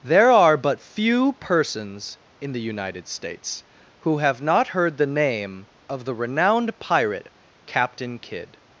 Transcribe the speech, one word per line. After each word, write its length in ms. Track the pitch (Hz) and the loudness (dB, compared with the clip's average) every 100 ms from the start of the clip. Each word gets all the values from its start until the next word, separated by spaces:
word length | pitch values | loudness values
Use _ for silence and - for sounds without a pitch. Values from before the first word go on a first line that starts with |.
There 280 | 123 175 240 | 4 6 8
are 260 | 233 170 151 | 8 6 4
but 220 | 143 123 | 0 -2
few 540 | - - 220 240 269 | -8 -2 2 2 2
persons, 840 | 262 - 170 143 107 104 101 - - _ _ | -2 0 0 0 -4 -10 -12 -14 -18 _ _
in 140 | 143 | -8
the 80 | 123 | -6
United 460 | 113 104 95 90 - | -6 -6 -6 -8 -12
States, 560 | - 90 85 - - _ - - _ | -12 -10 -10 -12 -12 _ -20 -20 _
who 180 | 160 151 | -4 0
have 240 | 147 123 | 0 0
not 280 | 147 185 262 | 0 0 0
heard 280 | 180 170 143 | 0 -2 0
the 80 | |
name 640 | 143 143 147 110 98 95 95 _ - | -2 2 0 0 -6 -10 -16 _ -12
of 180 | 135 | -10
the 100 | 120 | -8
renowned 640 | 113 120 139 185 226 233 - | -6 -4 0 2 2 -2 -8
pirate, 520 | - 165 110 92 - _ _ _ - | -2 0 0 -4 -10 _ _ _ -4
Captain 500 | 131 123 - 123 120 | -2 -2 -4 -10 -10
Kidd. 400 | - 95 - - _ _ | -12 -12 -12 -18 _ _